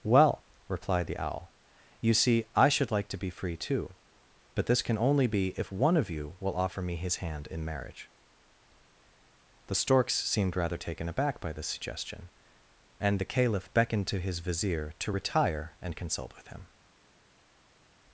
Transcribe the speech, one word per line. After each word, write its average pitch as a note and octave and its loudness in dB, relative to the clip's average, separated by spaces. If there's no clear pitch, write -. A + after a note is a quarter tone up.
'Well,' C3 6
replied F2+ 0
the F2 -4
owl, D#2+ -6
'you A2+ 4
see A#2 4
I A#2+ 8
should C#3+ 0
like G#2 0
to G2 -8
be F#2 -4
free F2 -4
too; G#2 -4
but - 0
this B2 2
can A2+ 0
only C3 4
be G2 2
if - -4
one D3 2
of - 0
you D2+ -6
will F#2+ -2
offer F#2 -2
me F2 -2
his E2+ -4
hand D#2 -6
in D#2+ -6
marriage.' - -8
The G2 -4
storks - 2
seemed - 0
rather E2+ 0
taken E2 -4
aback C3+ -2
by D#2+ -4
this D#2 -8
suggestion, - -10
and G2+ 2
the G2 0
Caliph A#2 0
beckoned A2+ 2
to F#2+ -2
his F2 -2
Vizier E2+ -2
to - -2
retire F#2 0
and E2+ -4
consult - -6
with - -20
him. - -14